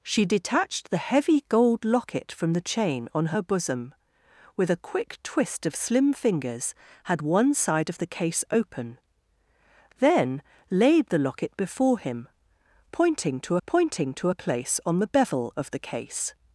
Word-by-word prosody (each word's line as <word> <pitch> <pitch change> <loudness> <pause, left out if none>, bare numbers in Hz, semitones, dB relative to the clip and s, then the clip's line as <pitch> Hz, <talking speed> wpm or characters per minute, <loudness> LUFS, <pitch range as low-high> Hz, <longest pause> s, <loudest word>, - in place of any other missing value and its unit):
She 220 -3 +2
detached 285 - 0
the - - 0
heavy 290 +2 +3
gold 230 0 +4
locket 235 +2 -1
from 165 -2 -1
the 175 +2 -3
chain 150 - -1
on 160 0 0
her 215 +6 -1
bosom, 150 -10 -3 0.6
with 185 -2 +2
a 175 0 -3
quick 410 +4 -5
twist - - -2
of - - -2
slim 265 +4 +3
fingers 145 - -2 0.3
had 175 -3 -1
one 195 - +4
side 155 - +1
of 180 0 -7
the 175 - -3
case 165 0 -1
open, 130 - -2 1.0
then 130 +3 +4 0.3
laid 270 - +6
the 170 - +2
locket 140 +3 -3
before 245 +7 +1
him, 120 0 -8 0.6
pointing 300 - +1
to 175 +5 -1
pointing 300 - +1
to 180 +4 -1
a 180 - +1
place 120 +2 -1
on 175 +2 +1
the 215 - 0
bevel 150 - +1
of - - -5
the - - -6
case. - - -5
180 Hz, 160 wpm, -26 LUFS, 150-245 Hz, 1.0 s, laid